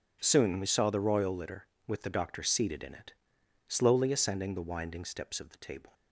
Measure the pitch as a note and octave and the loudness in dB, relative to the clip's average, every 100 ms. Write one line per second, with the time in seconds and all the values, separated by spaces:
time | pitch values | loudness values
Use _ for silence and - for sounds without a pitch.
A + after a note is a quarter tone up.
0 | _ _ - D#3 G#2+ F2+ G2 - G#2+ G2+ | _ _ 4 6 4 2 0 2 2 2
1 | G#2 G#2 F#2+ F#2 E2 F#2 - _ - G#2+ | 2 2 2 -2 -6 -10 -14 _ -8 -6
2 | G2 F#2 F2 - E2+ - G#2 C#2+ C2 D2+ | -2 -4 -4 -4 -2 0 0 -2 -10 -14
3 | - - _ _ _ _ _ - A#2+ B2 | -20 -20 _ _ _ _ _ 2 6 6
4 | C3 C#3 - G2 F#2+ F#2 E2+ E2+ E2 E2+ | 4 0 0 -2 -4 -4 -4 -6 -6 -8
5 | F2 - - - - - - C2+ C2 _ | -8 -8 -8 -10 -12 -16 -12 -12 -14 _
6 | _ | _